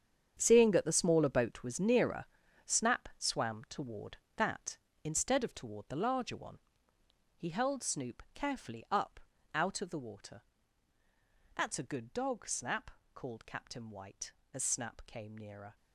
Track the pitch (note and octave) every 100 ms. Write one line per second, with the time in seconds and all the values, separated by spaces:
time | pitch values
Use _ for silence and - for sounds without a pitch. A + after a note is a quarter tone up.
0 | _ _ _ - - A#3 A3+ E3+ - E3
1 | F3+ E3 C#3+ B2+ A#2+ - B2 B2 G3+ B3
2 | C3 - - _ _ _ - - - -
3 | - - - D#3 A2+ A2 C3 - C3 G#2
4 | G#2+ - _ - G#3 - - - _ _
5 | D#3 D#3+ - C4+ A#3+ - A#2 G#2 - C3+
6 | A3+ C4 - G#2+ G#2+ - _ _ _ _
7 | _ _ _ _ E3+ F3 C4 C#4 - -
8 | B2 - - - C#4+ C4+ - A2+ - G3+
9 | - - - _ _ D3+ F#3 - F3+ D#3+
10 | A#2 G2+ - G2+ _ _ _ _ _ _
11 | _ _ _ _ _ - C4+ - B2+ C#3
12 | A#2 A#3 C4+ A#3+ - - B2 A2+ - -
13 | _ - C3+ A2+ - A#2+ - B2+ A2+ G2+
14 | G2 - - _ _ C3+ - - A2+ -
15 | - A#2+ G#2+ G#2+ G#2 G2+ G2+ - _